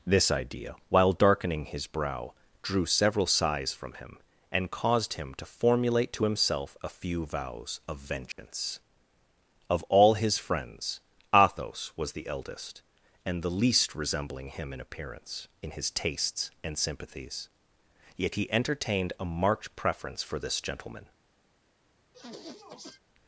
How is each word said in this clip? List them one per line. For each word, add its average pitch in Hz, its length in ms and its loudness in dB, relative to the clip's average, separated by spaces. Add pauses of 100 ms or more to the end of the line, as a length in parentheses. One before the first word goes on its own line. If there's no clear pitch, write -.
This 92 260 4
idea, 62 440 -4 (140)
while 92 240 8
darkening 90 520 4
his 73 200 -8
brow, 69 480 -4 (300)
drew 95 240 0
several 104 400 4
sighs 73 440 0
from - 220 -10
him, - 240 -16 (340)
and 92 200 -2
caused 117 420 0
him 67 220 -8
to - 100 -12
formulate 120 680 2
to 110 120 2
himself 90 600 0
a 85 60 -6
few 85 380 -4
vows 65 640 -8
of 78 100 -8
vengeance. - 800 -8 (920)
Of 87 200 0
all 110 260 10
his 107 240 0
friends, - 640 -6 (340)
Athos 90 600 4
was 76 160 -4
the - 140 -10
eldest, - 540 -8 (440)
and 87 180 -2
the 87 80 0
least 107 440 2
resembling 71 540 -6
him 69 240 -8
in 64 80 -10
appearance, - 680 -12 (120)
in 95 100 -8
his - 200 -6
tastes - 600 -4 (120)
and 78 160 -6
sympathies. - 680 -8 (680)
Yet 90 180 -2
he 104 160 -2
entertained 107 680 0
a 95 60 -4
marked 87 500 0
preference - 480 -4
for - 160 -4
this 67 220 -4
gentleman. 58 460 -10 (2250)